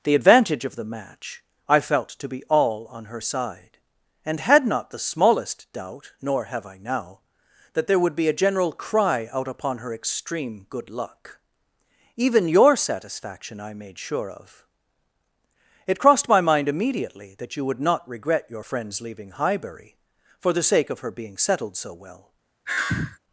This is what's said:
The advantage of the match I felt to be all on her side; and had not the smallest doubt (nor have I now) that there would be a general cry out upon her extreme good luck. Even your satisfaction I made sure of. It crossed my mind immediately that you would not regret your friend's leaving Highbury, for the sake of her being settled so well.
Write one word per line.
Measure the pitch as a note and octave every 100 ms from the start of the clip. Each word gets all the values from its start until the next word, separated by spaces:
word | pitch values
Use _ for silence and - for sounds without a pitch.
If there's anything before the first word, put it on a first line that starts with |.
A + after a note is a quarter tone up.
The | -
advantage | D3 E3 B3 A#3 C#3
of | B2+
the | -
match | A2 A2+ G2 - - - _ _ -
I | D3
felt | - C#3+ -
to | - C3
be | C3 -
all | D3+ B2+ G#2+ A2+
on | A#2+
her | G#2+ A#2
side; | - C3+ A#2+ F#2 F2+ _ _ _ _ _
and | D#3+ D#3
had | D3+ D4 B3+
not | C3 -
the | A#2 -
smallest | D#3 G3+ F#3 G2+ - -
doubt | A#2+ F#2 C3 - _
(nor | C3+ C3+ G#2
have | B2 G2
I | F#2+
now) | G#2 B2+ F2 G2 _ _ _ _ _
that | - D#3+
there | F#3+
would | F3 D3+
be | D#3+
a | D3+
general | G3 F#3+ F3
cry | - - A3 G3 B2+ A2
out | C3 C3
upon | B2+ C#3 A#2+
her | B2
extreme | A2+ - - - E3 C3 G#2 F#2+
good | B2+ -
luck. | A2+ A2+ _ - - _ _ _ _ _ _ _ -
Even | B3 A3+ E3+
your | E3+ C4+ C#4+
satisfaction | - G2+ G#2 - G#2+ F#2 - G#2
I | G#2+
made | G#2 G#2 F#2
sure | - C#3+ G2+
of. | F2+ - - _ _ _ _ _ _ _ _ _ _ _ _ -
It | -
crossed | C#4 C#4 -
my | G3+
mind | E3+ D3+ C#3+
immediately | D3 B3 A#3+ A2+ G2+ G2+ F#2+
that | B2 -
you | C3+
would | B2
not | D#3 E3+ -
regret | A#2 C#3+ D#3+ -
your | A2+
friend's | G#2 B2+ G#2+ G2+
leaving | A#2 A2 G2
Highbury, | F#2 D#3 G3+ G2+ D#2+ - _ _ _ _ _
for | F3+
the | E3+
sake | - F#3 C#3+
of | B2+
her | B2
being | G2+ A2 G2
settled | - - G#2+ -
so | G#2
well. | F2 F#2+ F2+ _ _ _ _ - - - - - - _